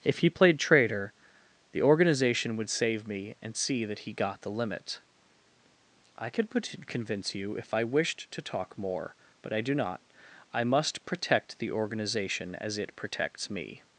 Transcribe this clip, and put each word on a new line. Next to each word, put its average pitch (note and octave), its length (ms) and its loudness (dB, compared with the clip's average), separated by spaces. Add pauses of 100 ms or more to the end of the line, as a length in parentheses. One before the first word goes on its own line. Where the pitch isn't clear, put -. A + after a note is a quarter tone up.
If C#3+ 160 2
he E3+ 100 6
played E3+ 300 6
traitor, G#2+ 540 4 (600)
the - 80 0
organization C3+ 760 4
would A2 120 -4
save A2 380 0
me G2+ 340 -6
and A2 140 -10
see A#2+ 300 -2
that G#2 140 -6
he A2 140 -12
got G2 280 -2
the - 80 -8
limit. G#2+ 500 -6 (1160)
I A#2 120 -6
could G#3+ 180 0 (400)
convince G#2+ 460 -4
you G2 220 -6
if - 180 -6
I A2 120 2
wished C#3+ 480 0
to - 100 -10
talk - 360 -6
more, F#2 380 -6 (260)
but - 100 -6
I A2 80 2
do B2+ 140 -2
not; G#2+ 260 -2 (520)
I A#2 120 0
must C3+ 420 2
protect - 520 0
the A#2 120 -2
organization G#2 920 -2
as G#2+ 180 -4
it - 180 -6
protects - 540 -6
me. F#2 320 -8 (160)